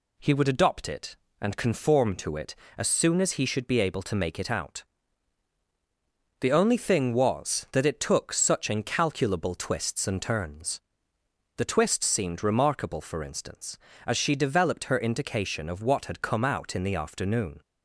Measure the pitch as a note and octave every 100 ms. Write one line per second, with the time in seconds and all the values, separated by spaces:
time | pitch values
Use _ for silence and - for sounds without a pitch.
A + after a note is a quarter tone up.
0 | _ _ - C#3+ C#3 C3 - - - D2+
1 | - - _ _ G2+ - A#2+ G#2 - D3
2 | A2 F2+ - D2+ - - - - - -
3 | E3 F3 F#3+ - C3 - A#2+ A#2+ F#2+ F#2+
4 | - G#2 E2+ - F#2+ A2 D2+ - - _
5 | _ _ _ _ _ _ _ _ _ _
6 | _ _ _ _ C3 D3+ G#3+ A#3+ - F3
7 | B2+ A#2 B2+ D2 - - - C3+ C#3+ -
8 | - F#3+ - - - E3 - G#2+ - -
9 | D#3+ - A#2 F2+ F#2 F2+ - E2 - -
10 | - F#2+ - A2+ E2 D2 - - _ _
11 | _ _ _ _ _ - A#2+ - A3+ -
12 | - - F2+ F2 G#2 A2 D3 C#3 F2 D#2+
13 | - E2 C#2+ C#2+ - - - - - -
14 | - A#2 - C#3 C#3+ D#3+ F3 A#2 - B2+
15 | A2+ A#2 - A#2 F#2+ - D#2 F2+ A2+ C#3
16 | - E2+ - A2+ C3 G2 - G2 F#2+ F2+
17 | D2+ - F#2+ A#2 F2+ C#2+ _ _